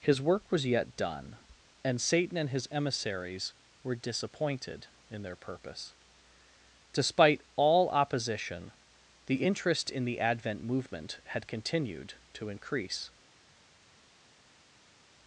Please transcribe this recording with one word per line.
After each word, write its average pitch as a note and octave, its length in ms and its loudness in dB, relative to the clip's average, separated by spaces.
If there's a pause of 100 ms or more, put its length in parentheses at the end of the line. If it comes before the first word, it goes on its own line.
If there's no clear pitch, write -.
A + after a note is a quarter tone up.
His C#3 180 4
work F3 300 2
was D3+ 160 2
yet A#2+ 320 2
done, D2+ 380 -4 (480)
and B2 180 0
Satan E3+ 340 2
and D#3 140 0
his B2+ 220 -2
emissaries G2 800 -4 (300)
were B2+ 120 -2
disappointed - 920 -6 (240)
in G#2+ 100 -8
their F2+ 140 -8
purpose. - 580 -12 (1000)
Despite D3+ 500 6 (140)
all D#3+ 340 6
opposition, A#2+ 840 0 (560)
the C3 80 2
interest F3 560 0
in B2+ 140 -2
the A#2+ 140 -2
Advent A2+ 440 0
Movement A2+ 640 -4
had - 200 -6
continued A2 680 -4 (180)
to G#2+ 160 -8
increase. - 600 -6 (2250)